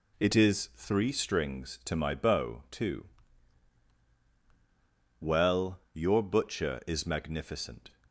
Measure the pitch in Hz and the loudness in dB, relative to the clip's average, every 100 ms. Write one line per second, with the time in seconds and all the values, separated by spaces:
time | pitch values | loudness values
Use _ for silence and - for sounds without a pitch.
0 | _ _ 104 113 107 98 - - - 101 | _ _ 2 6 6 4 -4 -12 -2 0
1 | 117 135 - 92 71 65 64 - - 82 | 0 -2 0 0 0 -6 -10 -14 -6 -2
2 | 73 71 113 92 60 57 - - 107 67 | -2 0 2 2 -2 -8 -16 -6 -4 -4
3 | - - _ _ _ _ _ _ _ _ | -12 -20 _ _ _ _ _ _ _ _
4 | _ _ _ _ _ _ _ _ _ _ | _ _ _ _ _ _ _ _ _ _
5 | _ _ 78 80 90 90 92 92 _ 80 | _ _ 0 4 4 2 -2 -6 _ -4
6 | 85 107 98 104 - - 76 62 - 78 | 2 2 4 0 0 -4 -4 -4 -4 -4
7 | - 78 76 78 - 76 - 58 - _ | -2 -4 -4 -8 -6 -10 -10 -14 -20 _
8 | _ | _